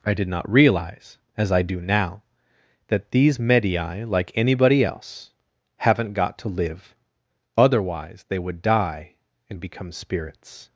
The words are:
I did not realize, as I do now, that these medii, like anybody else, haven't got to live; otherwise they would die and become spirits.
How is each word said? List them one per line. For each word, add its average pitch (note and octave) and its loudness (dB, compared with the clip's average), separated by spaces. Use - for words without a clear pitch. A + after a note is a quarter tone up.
I G#2+ 0
did F#2+ -2
not F2+ -6
realize, G2 2
as G#2 0
I F#2 4
do F2+ -4
now, G2 -2
that - -2
these C3+ 4
medii, G#2 0
like F#2 -2
anybody B2+ 4
else, - -8
haven't A2+ 0
got F#2 -2
to - -8
live; F2+ -6
otherwise F#2+ 0
they F#2+ -4
would F2 -8
die F#2+ -2
and F2+ -10
become F2 -12
spirits. - -10